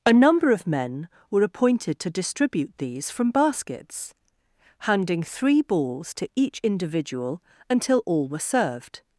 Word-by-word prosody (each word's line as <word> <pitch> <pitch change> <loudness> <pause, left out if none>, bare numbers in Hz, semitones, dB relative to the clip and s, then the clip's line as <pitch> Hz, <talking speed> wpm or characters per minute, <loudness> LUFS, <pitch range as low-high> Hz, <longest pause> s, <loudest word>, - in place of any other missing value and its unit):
A 235 - +7
number 305 +6 +7
of 215 -7 +2
men 140 0 -4 0.2
were 200 -1 +3
appointed 230 - +1
to 180 - -4
distribute 185 - -1
these 135 0 -6
from 240 -1 0
baskets, 290 +2 -1 0.7
handing 185 -5 +1
three 275 - +2
balls 160 - -2
to - - -6
each 270 +1 0
individual 165 - -3 0.3
until 250 0 +3
all 155 -5 0
were 150 +3 -7
served. 180 - -2
185 Hz, 135 wpm, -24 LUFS, 150-250 Hz, 0.7 s, A